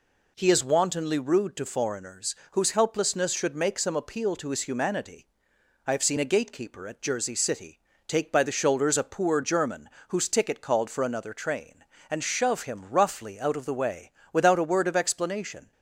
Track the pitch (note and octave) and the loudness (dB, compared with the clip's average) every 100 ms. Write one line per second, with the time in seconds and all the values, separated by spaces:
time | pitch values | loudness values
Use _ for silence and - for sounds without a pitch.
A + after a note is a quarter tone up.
0 | _ _ _ - F#3 E3 C3 D#3+ F#3 E3 | _ _ _ 0 4 4 4 2 2 -2
1 | D#3 D#3 C3 F3+ G3 - C3+ C3 A2+ G2+ | -2 -2 2 2 2 -6 -6 -2 -2 -4
2 | F#2 F#2 - - - F#3+ F#3 G#3+ A3 G#3 | -10 -8 -8 -8 -4 -2 0 2 2 2
3 | F#3+ F3+ F3+ - F3 D3 F3+ G3+ F#3 D#3 | -2 0 -2 0 -2 0 -2 0 -2 -2
4 | - A3+ A3 E3+ C#3+ C3+ - B2 D#3 G3 | -4 -4 -2 -2 -4 -4 -4 -2 0 -2
5 | G#2 E2 _ _ _ _ _ _ - C3+ | -8 -16 _ _ _ _ _ _ -2 0
6 | - C#3+ C#3 G3 A#3 - A2+ - F#2+ - | 0 0 2 2 0 -10 -12 -10 -14 -8
7 | - B2 A2+ A#2 - A#2 E2 _ _ _ | -4 -2 -4 -2 -2 -2 -8 _ _ _
8 | - D#3+ D#3+ D3 C#3 - D3 C3+ C#3+ C#3+ | -2 -2 2 2 2 2 2 4 2 2
9 | - - F3+ D3+ C3+ E3+ C#3 E2+ D2 - | -2 -2 0 2 2 0 0 -4 -14 -20
10 | - - - - - - - A#2 A2+ - | -4 -2 0 0 0 -6 0 0 2 -2
11 | B2+ A#2 G#2+ G#2+ - C3+ - _ _ - | -2 -2 -8 -8 -4 -6 -8 _ _ -20
12 | - D#3 - - B3 G#3+ - G#2 F#2+ D3 | -8 -4 -2 0 0 0 -4 -10 0 4
13 | G3 - A2 G2 C#3+ D3 C3 B2+ B2+ F2 | 4 2 -12 -2 -2 -2 -4 -2 -2 -4
14 | - _ - D#3+ F3+ F3+ D#3+ F#3 F3 F3 | -14 _ 0 6 6 6 2 2 2 0
15 | F3 - F3 G3+ G3 - - _ | 0 -2 -4 -4 -8 -12 -18 _